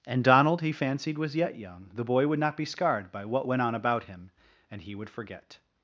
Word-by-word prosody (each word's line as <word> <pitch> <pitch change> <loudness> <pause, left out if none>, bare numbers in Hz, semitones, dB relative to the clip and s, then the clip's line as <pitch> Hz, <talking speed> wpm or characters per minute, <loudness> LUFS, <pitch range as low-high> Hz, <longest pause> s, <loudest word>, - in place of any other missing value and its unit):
And 125 +1 -2
Donald, 140 +7 +6
he 155 -1 -1
fancied, 145 +1 -4
was 155 -1 -4
yet 170 -3 -1
young; 95 -3 -16
the 120 +3 -6
boy 125 +4 +2
would 150 0 0
not 150 0 -1
be 155 - -4
scarred 150 - -2
by 100 +1 -11
what 130 +4 -3
went 130 0 0
on 115 -1 0
about 115 0 -1
him 95 -3 -19 0.4
and 105 - -13
he 100 0 -13
would 105 +1 -12
forget. - - -15
130 Hz, 235 wpm, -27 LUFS, 105-150 Hz, 0.4 s, Donald